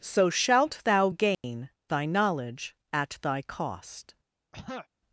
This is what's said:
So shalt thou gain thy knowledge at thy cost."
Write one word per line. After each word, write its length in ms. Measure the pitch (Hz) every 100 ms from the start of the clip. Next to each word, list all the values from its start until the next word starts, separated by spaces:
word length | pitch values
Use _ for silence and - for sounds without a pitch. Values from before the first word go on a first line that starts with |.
So 280 | - - 180
shalt 500 | - - 247 302 -
thou 240 | 233 202 196
gain 640 | 170 208 190 123 117 131 _ _
thy 180 | 147 151
knowledge 680 | 190 208 156 120 120 - _ _
at 240 | 147 143 -
thy 200 | 151 135
cost." 720 | - - 151 95 - - - _ _ _ _ - - 262 - _ _